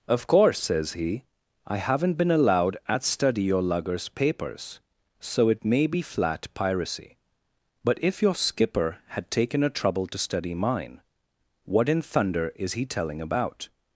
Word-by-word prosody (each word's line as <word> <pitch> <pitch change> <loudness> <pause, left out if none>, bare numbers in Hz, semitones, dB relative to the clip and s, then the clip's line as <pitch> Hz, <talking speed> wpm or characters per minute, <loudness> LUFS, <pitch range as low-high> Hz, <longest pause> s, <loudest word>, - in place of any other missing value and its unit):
Of - - +1
course," - - +7
says 80 -1 -1
he, 85 0 -4 0.4
"I 100 - -3
haven't 135 - +1
been 175 +1 +2
allowed 95 - +4
at 130 - 0
study 130 -7 +2
your 95 -1 +2
lugger's 90 +1 -2
papers, 140 +9 -3 0.4
so 120 -2 +2
it 110 0 +1
may 125 +7 +3
be 175 +3 -1
flat 80 - -3
piracy. 95 -3 -3 0.7
But - - +1
if 185 +4 0
your 205 -4 +4
skipper 85 - +1
had - - -7
taken 120 +5 +1
a 145 - +3
trouble 95 -8 -1
to - - -9
study 85 0 -2
mine" 65 -7 -3 0.6
"What 115 +4 +2
in 160 +2 +2
thunder 90 - -1
is 95 -1 -4
he 125 +3 -3
telling 80 - -5
about?" 80 - -3
105 Hz, 160 wpm, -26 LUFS, 90-145 Hz, 0.7 s, course